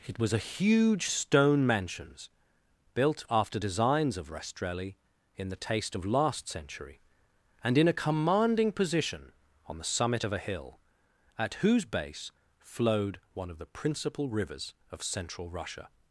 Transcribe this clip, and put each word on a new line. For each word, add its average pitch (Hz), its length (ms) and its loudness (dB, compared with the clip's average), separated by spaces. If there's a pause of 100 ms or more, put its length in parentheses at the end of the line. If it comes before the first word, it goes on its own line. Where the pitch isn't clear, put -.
It - 120 -8
was 110 140 2
a 113 60 2
huge 220 680 2
stone 143 580 4
mansions, - 640 -2 (640)
built 147 360 0
after 110 300 2
designs 113 600 2
of 87 120 -8
Rastrelli 90 680 -8 (400)
in 95 140 -6
the 92 60 -6
taste - 400 -4
of 92 100 -4
last 131 420 0
century, 73 540 -12 (600)
and 123 140 4
in 160 100 6
a 165 60 4
commanding 202 760 2
position 147 640 -2 (340)
on 78 100 -10
the 80 60 -12
summit 117 420 0
of 107 80 -2
a 98 80 -2
hill, 78 400 -8 (580)
at 110 180 -2
whose 220 300 2
base - 460 -6 (280)
flowed 104 600 0 (140)
one 92 160 -8
of 85 80 -12
the 85 80 -12
principal 147 640 -4
rivers 95 440 -4 (180)
of 82 120 -12
central 87 460 -6
Russia. 82 400 -10 (220)